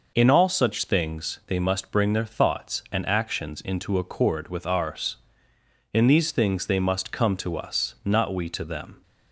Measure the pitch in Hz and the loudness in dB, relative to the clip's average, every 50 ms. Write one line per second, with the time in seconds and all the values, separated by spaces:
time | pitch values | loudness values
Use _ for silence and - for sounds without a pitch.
0 | _ _ _ 117 120 123 139 165 185 180 - - 131 113 - - - - 101 92 | _ _ _ 4 6 6 8 6 4 4 2 0 0 0 0 -4 -2 0 0 0
1 | 82 78 80 78 - - - - _ - 92 90 90 92 95 98 - _ - 104 | 2 0 -4 -6 -8 -10 -12 -12 _ -4 -2 0 2 2 0 -2 -4 _ 0 2
2 | 104 104 104 110 113 - - - 135 92 73 - - - - - _ - - 95 | 2 2 0 0 -2 -4 0 0 0 0 0 -4 -8 -10 -10 -10 _ -6 -6 -4
3 | - - 101 107 110 - - - 78 76 78 - - 95 95 90 - - 98 92 | -2 0 -2 -2 -2 -4 -8 -8 -6 -8 -10 -8 -6 -4 -4 -4 -2 -2 -2 -2
4 | 90 - - - 131 104 82 78 78 - 87 85 - 90 92 90 82 78 - - | -2 -4 -2 0 0 0 0 -2 -6 -6 -8 -6 -4 -2 -2 -2 -2 -4 -6 -8
5 | - - - _ _ _ _ _ _ _ _ _ _ _ _ _ _ _ - 113 | -8 -8 -10 _ _ _ _ _ _ _ _ _ _ _ _ _ _ _ 2 4
6 | 117 123 143 165 156 - - - 110 101 95 92 - - 98 95 92 92 92 92 | 6 6 6 4 2 0 0 2 2 2 2 0 0 0 0 0 2 0 0 -2
7 | - - - - 120 107 98 92 - 90 82 - - - - - - - - _ | -4 -10 -2 0 0 0 0 -2 -4 -4 -4 -4 -6 -6 -6 -6 -6 -6 -10 _
8 | _ 101 104 110 110 82 95 92 85 80 - - - 80 82 76 - - 101 - | _ 0 0 0 0 0 -2 -4 -4 -6 -6 -8 -8 -8 -8 -8 -10 -12 -18 -20
9 | _ _ _ _ _ _ | _ _ _ _ _ _